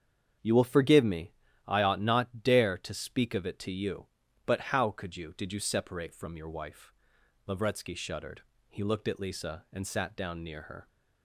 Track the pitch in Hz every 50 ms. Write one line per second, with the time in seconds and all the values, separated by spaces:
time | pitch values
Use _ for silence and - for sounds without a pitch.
0 | _ _ _ _ _ _ _ _ - 107 113 120 123 - - 147 131 127 151 147
1 | 123 107 90 82 85 - _ _ _ _ _ _ _ - 98 101 101 98 98 98
2 | 104 113 117 123 120 - - 110 - 123 123 123 113 101 110 104 - - 107 -
3 | - - _ 131 120 - - 101 85 92 - _ - 98 92 92 101 98 82 -
4 | - _ _ _ _ _ _ _ _ - 123 - - - - 131 120 107 - -
5 | - 92 82 90 82 78 - - 104 92 101 101 - - - 101 - - - 87
6 | 85 - - - - 82 85 78 78 82 80 80 76 76 - - - - _ _
7 | _ _ _ _ _ _ _ _ _ - 98 90 110 104 98 - - - 87 -
8 | - - 82 76 78 71 - - - _ _ _ _ _ - - 101 101 110 104
9 | _ 117 95 - 95 95 92 - - 80 78 80 - _ - 95 98 - - 107
10 | 92 - - - 95 87 85 85 82 82 76 76 76 - - 87 - _ _ _
11 | _ _ _ _